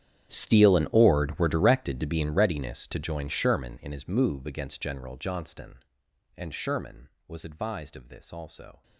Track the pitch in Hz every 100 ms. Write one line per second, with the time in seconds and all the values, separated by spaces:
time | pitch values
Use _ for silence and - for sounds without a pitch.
0 | _ _ _ - - 107 104 87 76 113
1 | 113 73 71 73 82 80 101 131 - 64
2 | 73 80 76 76 104 73 62 - - 80
3 | - 76 71 - 127 95 62 58 73 71
4 | - 104 123 69 69 69 69 - 78 69
5 | 64 65 95 90 82 - 53 50 _ _
6 | _ _ _ - 85 76 - 139 64 53
7 | 62 _ _ 85 87 76 110 101 76 67
8 | 60 60 - 85 80 - 52 - _